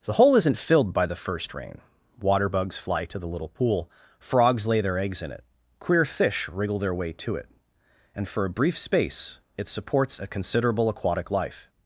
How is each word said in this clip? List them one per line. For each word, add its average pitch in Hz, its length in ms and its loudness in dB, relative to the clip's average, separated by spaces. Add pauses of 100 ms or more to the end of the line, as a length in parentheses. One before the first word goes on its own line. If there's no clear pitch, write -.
The 107 100 -4
hole 269 220 8
isn't 151 220 4
filled 131 360 2
by 90 120 2
the 85 100 -6
first - 380 -6
rain; 60 260 -12 (400)
water 98 300 2
bugs 95 280 0
fly 85 280 -2
to 95 140 -10
the 87 80 -6
little 82 220 -6
pool, 107 400 0 (300)
frogs 120 480 4
lay 113 140 2
their 92 160 0
eggs 95 240 -4
in 78 100 -8
it, - 120 -14 (360)
queer 170 260 2
fish - 440 -2
wriggle 104 300 -2
their 95 140 -2
way 90 200 -4
to 104 220 -6
it 67 120 -10 (680)
and 101 120 -4
for 101 180 -2
a 95 40 -2
brief 135 280 0
space - 640 -2 (180)
it 101 100 -4
supports - 520 -2
a 98 80 -8
considerable 113 640 0
aquatic 87 420 -2
life. 95 380 -4 (160)